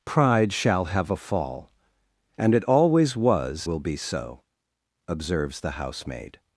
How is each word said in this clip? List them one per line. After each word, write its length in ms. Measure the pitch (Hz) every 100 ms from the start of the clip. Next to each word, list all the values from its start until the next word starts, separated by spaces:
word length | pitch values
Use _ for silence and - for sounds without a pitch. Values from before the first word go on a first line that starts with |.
"Pride 480 | - 156 135 117 107
shall 340 | - 120 92
have 260 | 85 95 85
a 40 |
fall, 560 | 95 - 95 67 65 - _ _ _ _ _ _ -
and 180 | 110
it 80 | 117
always 520 | 117 135 165 160 151
was 520 | 123 120 90 64 78 85
will 140 | 80
be 160 | 76 73
so!" 460 | - 76 60 62 _ _ _ _ _ _ -
observes 500 | 80 76 85 73 -
the 140 | 80
housemaid. 680 | 69 67 - - 62 57 - _